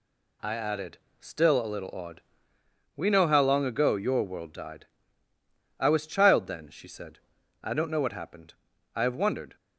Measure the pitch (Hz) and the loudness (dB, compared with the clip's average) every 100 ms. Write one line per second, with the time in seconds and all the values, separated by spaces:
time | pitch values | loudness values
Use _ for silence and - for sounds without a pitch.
0 | _ _ _ _ 104 117 107 101 90 - | _ _ _ _ -6 -4 -4 -4 -6 -12
1 | _ _ - - 165 135 113 104 95 95 | _ _ -18 2 4 4 0 -4 -6 -8
2 | 87 82 _ _ _ _ _ _ _ - | -10 -12 _ _ _ _ _ _ _ -4
3 | 190 202 165 151 135 143 135 113 147 104 | 2 4 4 4 4 2 0 2 2 2
4 | 107 131 98 90 80 85 78 78 - _ | 0 0 -2 -6 -8 -10 -12 -12 -20 _
5 | _ _ _ _ _ _ _ _ 135 156 | _ _ _ _ _ _ _ _ 2 2
6 | - - 202 135 92 85 76 - - - | -2 4 6 6 2 -10 -10 -18 -18 -14
7 | 82 - _ _ _ _ 107 127 160 156 | -14 -14 _ _ _ _ -4 -4 -2 -2
8 | 127 101 82 85 80 _ _ _ _ 107 | -2 -4 -10 -14 -20 _ _ _ _ -2
9 | 123 123 202 110 71 - _ | -2 0 -2 -2 -10 -18 _